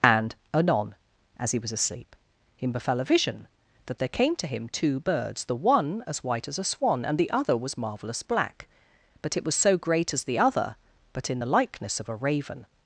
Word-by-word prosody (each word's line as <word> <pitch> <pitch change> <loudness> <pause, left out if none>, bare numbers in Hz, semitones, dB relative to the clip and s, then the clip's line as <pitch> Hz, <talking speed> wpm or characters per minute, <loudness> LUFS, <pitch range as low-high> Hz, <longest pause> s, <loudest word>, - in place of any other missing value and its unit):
And 110 -1 +7 0.2
anon 155 - +3 0.4
as 120 -2 0
he 120 - 0
was 115 0 -5
asleep 110 - -2 0.4
him 125 -1 -2
befell 125 +1 -1
a - - 0
vision, 335 +2 +2 0.4
that - - -8
there - - 0
came 270 +8 +2
to - - -3
him 115 -4 -6
two 140 0 0
birds, 120 -2 -2
the 125 - -2
one 155 - +3
as 155 -3 -5
white 120 -2 -2
as - - -4
a 190 - -3
swan, 120 -9 +1
and 150 0 0
the 175 - +2
other 255 - +2
was 130 +5 -4
marvellous 110 0 -6
black; - - -2 0.5
but - - -3
it - - -1
was 155 -2 +1
so 195 -2 +6
great 165 -1 +1
as 140 - 0
the 125 - -2
other, 260 +4 +3 0.4
but 130 -2 -5
in 125 -2 -2
the 120 - -3
likeness 140 - +1
of 110 - -10
a 115 - -4
Raven. 140 +4 -3
130 Hz, 210 wpm, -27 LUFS, 115-165 Hz, 0.5 s, And